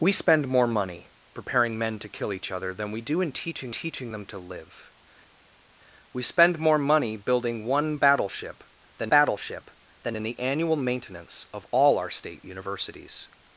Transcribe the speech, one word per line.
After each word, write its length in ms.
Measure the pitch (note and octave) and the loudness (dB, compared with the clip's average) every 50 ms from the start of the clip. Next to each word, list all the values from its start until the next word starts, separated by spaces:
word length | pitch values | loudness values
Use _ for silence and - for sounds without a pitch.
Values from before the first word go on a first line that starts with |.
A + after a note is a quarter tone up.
We 100 | D#3 F#3+ | 4 2
spend 360 | F#3+ - - F3+ D#3+ D#3 C#3+ | 2 4 4 4 4 4 4
more 180 | B2+ C3 B2+ B2 | 2 4 4 4
money 440 | A#2 A#2 G#2+ G2 F#2 F2 E2+ - - - _ _ _ _ | 4 2 0 0 -2 -4 -12 -14 -20 -20 _ _ _ _
preparing 420 | B2 G#2 - - B2+ A#2+ A#2 A2+ | -12 -8 0 2 2 2 2 0
men 220 | A2+ A2+ A2+ A2 G#2 | -2 -2 -2 -4 -6
to 100 | - G2+ | -10 -12
kill 240 | - - C3 G#2+ G2 | -8 -6 -4 -4 -4
each 180 | F#2 - - | -4 -6 -6
other 220 | G2 F#2 F#2 F#2 F#2 | -6 -4 -4 -6 -4
than 180 | F#2+ G#2+ G#2 | -4 -6 -4
we 100 | G#2+ A2+ | -6 -6
do 200 | A2+ C#3+ D3+ F3+ | -4 -2 -2 0
in 100 | F#3 D3+ | 0 -2
teaching 440 | B2 - - E3+ D#3+ - C#3+ B2 | -4 -6 -8 -8 -8 -8 -8 -8
teaching 440 | A2+ - - E3 - - C3 A#2 G#2+ | -8 -8 -8 -8 -8 -8 -8 -8 -8
them 120 | G#2 G2+ | -8 -10
to 120 | - - G2 | -10 -10 -12
live. 540 | F2+ F2+ F#2 E2+ D#2+ E2 - - - - _ _ _ _ - - - _ _ _ _ _ _ _ _ _ _ _ - - - - - _ - | -10 -10 -10 -12 -12 -14 -20 -20 -20 -20 _ _ _ _ -20 -20 -20 _ _ _ _ _ _ _ _ _ _ _ -20 -20 -20 -20 -20 _ -6
We 100 | B2 B2 | -4 -4
spend 340 | - - - E3+ F3+ F3 | 0 6 6 6 6 6
more 220 | D3+ D#3+ D#3+ D#3 D3+ | 4 4 4 4 4
money 380 | C#3+ C#3+ D#3 D#3 C3 A2 A2 | 4 4 4 4 4 0 -4
building 480 | G#2+ G2+ - B2+ B2 A#2+ A#2+ A#2 A2+ G#2+ | -4 0 0 2 2 2 0 -2 -2 -2
one 320 | A#2 C3+ C#3+ D3+ D#3 D3+ | 0 0 0 0 0 0
battleship 680 | C#3 D3+ C#3 C#3+ B2+ G#2+ F#2+ - - - E2+ - _ - - _ _ _ _ _ | 4 4 4 6 4 2 -2 -4 -8 -10 -10 -12 _ -20 -20 _ _ _ _ _
than 140 | - A2+ | -6 0
battleship 640 | A2 D3 D3 D3 C3 G#2+ - - - G2+ E2+ - - - _ _ _ _ _ | 4 6 6 6 4 2 -2 -4 -8 -10 -10 -10 -16 -20 _ _ _ _ _
than 140 | - B2 A2+ | -6 -4 -4
in 80 | A2 | -2
the 160 | G#2+ A2+ A#2 | -4 -4 -4
annual 380 | - A#2+ C3 C#3 D3+ E3 E3 D#3+ | -2 -2 -2 0 0 2 0 0
maintenance 720 | D3+ C3 B2 B2+ B2 - - F#2+ E2+ E2+ - - - - - | 0 0 -2 -2 -2 -6 -10 -12 -14 -12 -12 -12 -12 -12 -10
of 140 | - G#2 - - | -12 -12 -8 -2
all 260 | - B2+ C#3 D3 B2 | 2 4 6 6 6
our 140 | F#2+ F2+ F#2+ | 4 0 -4
state 340 | - - - F2+ F2 - - | -6 -8 -8 -10 -12 -12 -14
universities. 840 | F2+ F#2 F#2+ F#2 G2 G2 F#2+ - - - D#2+ D#2 - - - - - - _ _ _ _ | -12 -12 -8 -6 -6 -6 -6 -6 -8 -8 -14 -14 -14 -14 -14 -14 -16 -20 _ _ _ _